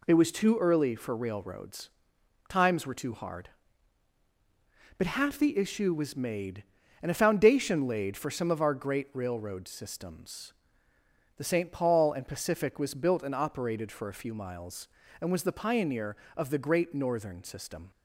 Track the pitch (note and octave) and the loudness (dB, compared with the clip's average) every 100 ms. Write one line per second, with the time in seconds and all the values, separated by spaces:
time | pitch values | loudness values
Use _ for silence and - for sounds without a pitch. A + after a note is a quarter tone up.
0 | - E3 E3 - G#3+ A3+ F3 E3 C#3 A2 | 6 6 6 4 4 6 4 6 4 0
1 | - A#2 A#2+ G#2 F#2+ G2+ F#2+ - - _ | -4 -4 -2 -4 -6 -12 -12 -14 -16 _
2 | _ _ _ _ _ F#3+ F3+ E3+ C3+ B2 | _ _ _ _ _ 2 4 2 -4 -6
3 | B2+ G#2+ G2 F2 - _ _ _ _ _ | -6 -6 -10 -10 -14 _ _ _ _ _
4 | _ _ _ _ _ _ _ _ - - | _ _ _ _ _ _ _ _ -20 -6
5 | F3 - C#4+ - D4 G3 F#3+ - G3 D#3+ | -4 0 0 2 2 2 -2 0 0 0
6 | C#3+ C#3 B2 G#2 F#2+ F#2+ - _ _ _ | -4 -4 -4 -4 -6 -10 -18 _ _ _
7 | E3 E3+ G#3+ G#3 G#3+ C4+ - E3+ C3 A2 | -4 4 4 8 8 8 2 0 0 0
8 | G2 G2+ D3 - E3+ D#3 D3+ C3+ C#3 C#3 | -2 -4 -8 -4 -2 2 2 0 -2 -2
9 | C3+ C3 B2 A#2 G#2 F#2 F#2 - G#2 - | -4 -4 -4 -4 -6 -8 -10 -14 -12 -12
10 | F2+ E2 E2+ - - _ _ _ _ _ | -12 -14 -16 -16 -16 _ _ _ _ _
11 | _ _ _ - D3 F3 E3 - E3+ E3+ | _ _ _ -10 0 0 0 0 6 6
12 | D3+ C#3 B2 C#3+ - E3 C#3+ - C#3+ C3+ | 6 2 -8 -6 -2 -2 -2 -2 -4 0
13 | E3 F3 C3+ C3+ D3+ - A#2+ A2 G#2+ - | 2 2 0 -2 -4 -2 -4 -2 -6 -8
14 | G#2 - A#2+ A2 F#2+ F2+ F2+ - - _ | -10 -8 -8 -8 -8 -10 -12 -14 -16 _
15 | - - E3+ F3+ F#3 - G#3+ A#3+ E3+ A#2+ | -20 -8 -2 0 -2 -4 -2 0 0 -2
16 | G#2 G#2 - - C#3+ C#3+ C3 E3+ E3+ C#3+ | -4 -8 -12 -8 -2 -2 2 2 2 -2
17 | C3 A#2 G#2 F2 - F2 - E2 F2+ _ | -2 -2 -6 -12 -14 -14 -12 -14 -16 _